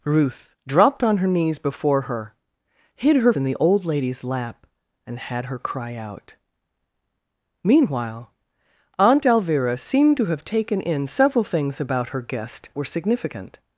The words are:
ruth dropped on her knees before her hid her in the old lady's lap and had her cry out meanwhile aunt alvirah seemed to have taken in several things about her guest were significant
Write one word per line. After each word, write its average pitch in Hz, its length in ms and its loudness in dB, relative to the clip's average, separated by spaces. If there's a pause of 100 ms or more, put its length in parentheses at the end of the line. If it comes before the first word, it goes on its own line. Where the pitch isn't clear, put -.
ruth 147 460 0 (180)
dropped 190 360 4
on 220 140 2
her 185 100 0
knees 165 320 0
before 143 420 0
her 117 320 -8 (640)
hid 285 220 2
her 233 200 4
in 135 60 0
the 131 140 -2
old 185 280 2
lady's 135 400 -2
lap 123 420 -6 (400)
and 120 120 -10
had 123 280 -6
her 127 120 -8
cry 120 360 -8
out 107 400 -12 (1300)
meanwhile 131 680 0 (680)
aunt 254 260 4
alvirah 156 540 2
seemed 294 380 2
to 214 100 0
have 160 180 -4
taken 220 360 -2
in 143 260 -2
several - 360 2
things 143 380 -2
about 127 280 -4
her 131 120 -6
guest 113 540 -10
were 143 80 -4
significant - 760 -4 (180)